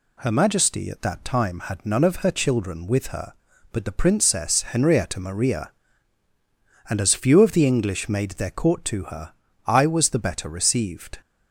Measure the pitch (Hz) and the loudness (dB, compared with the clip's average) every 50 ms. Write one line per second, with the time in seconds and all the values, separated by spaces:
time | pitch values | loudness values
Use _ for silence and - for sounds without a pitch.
0 | _ _ _ - - 120 107 127 185 220 214 190 - - - 104 95 95 - _ | _ _ _ -6 -4 -2 2 2 2 2 2 2 0 0 -2 -4 -8 -8 -8 _
1 | - 104 87 - - - - 123 117 92 90 85 - - 95 - _ 104 104 120 | -6 -6 -6 -6 -6 -2 -2 0 -2 -2 -4 -10 -8 -10 -10 -8 _ -2 2 4
2 | 156 190 180 - - 185 - - - 147 127 117 92 92 82 82 85 92 120 135 | 2 2 2 0 -2 -2 -2 0 0 0 0 0 -2 -4 -10 -10 -4 -2 -2 -2
3 | - - - - - - - _ _ _ _ _ _ - - 117 98 104 95 - | -2 -4 -10 -10 -10 -12 -16 _ _ _ _ _ _ -8 -8 -6 -6 -4 -2 2
4 | - 175 208 214 - - - 90 78 - - - - - - 120 131 165 170 117 | 4 4 4 4 2 0 0 -2 -4 -2 -2 -2 -2 -2 -2 2 4 4 4 2
5 | 85 - - 98 92 92 98 101 123 131 101 76 71 - _ _ _ _ _ _ | 2 -2 -6 -8 -6 -6 -2 0 0 0 0 -2 -6 -10 _ _ _ _ _ _
6 | _ _ _ _ _ _ _ _ _ _ _ _ _ _ _ _ _ - 110 104 | _ _ _ _ _ _ _ _ _ _ _ _ _ _ _ _ _ -4 -2 0
7 | 101 - - - - 131 139 185 226 190 - 175 151 131 127 120 101 101 95 - | 2 0 0 2 4 6 8 8 8 6 6 2 4 4 4 2 0 0 -4 -4
8 | - - 104 101 104 92 92 - 98 90 - - - 165 170 - - - 117 98 | -4 -4 -2 -2 -2 -4 -4 -6 -6 -6 -4 0 0 0 0 0 -4 -6 -6 -6
9 | 87 - - 78 80 - _ _ _ _ _ _ _ - 110 131 143 160 160 165 | -6 -8 -10 -12 -12 -14 _ _ _ _ _ _ _ 2 4 4 4 4 2 2
10 | 143 - - 123 - 92 - - - 78 78 87 - - - 123 110 92 82 78 | 0 2 0 -2 -2 -2 -4 -4 -10 -10 -8 -2 -2 0 0 0 -2 -4 -6 -12
11 | - - - - _ _ _ _ _ _ | -14 -18 -18 -18 _ _ _ _ _ _